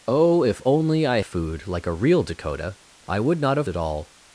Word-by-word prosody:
"Oh, 170 +4 +4
if - - 0
only 155 +3 +3
I 125 -5 +2
food 80 -4 -6
like 85 -1 -5
a 85 - -2
real 155 - +3
Dakota, - - -8 0.3
I 95 +3 -2
would 160 +8 +1
not 135 0 +1
have 150 - -1
it 90 - -5
all! 75 -3 -5
130 Hz, 205 wpm, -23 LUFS, -, 0.3 s, Oh